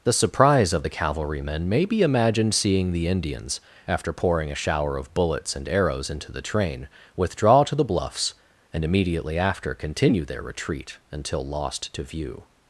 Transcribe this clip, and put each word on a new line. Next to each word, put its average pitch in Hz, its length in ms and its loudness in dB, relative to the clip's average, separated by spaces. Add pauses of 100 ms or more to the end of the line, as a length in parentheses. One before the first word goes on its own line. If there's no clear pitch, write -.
The 120 100 2
surprise 123 600 4
of 78 120 0
the - 60 -4
cavalrymen 76 800 -4
may 135 160 2
be 214 180 0
imagined 113 520 2
seeing 95 380 2
the 85 160 0
Indians, 76 500 -4 (300)
after 87 240 -2
pouring 80 400 0
a 71 80 -6
shower 73 380 -2
of 71 160 -10
bullets 82 420 0
and 69 140 -8
arrows 76 400 0
into - 220 -8
the 65 100 -10
train, 82 480 -2 (260)
withdraw 107 480 6
to 139 120 -2
the - 80 2
bluffs, 76 500 -2 (400)
and 82 100 0
immediately 82 540 0
after 90 360 0
continue 85 520 2
their - 160 -8
retreat - 560 -8 (140)
until 73 340 -4
lost 71 480 -6
to - 80 -6
view. 69 420 -8 (260)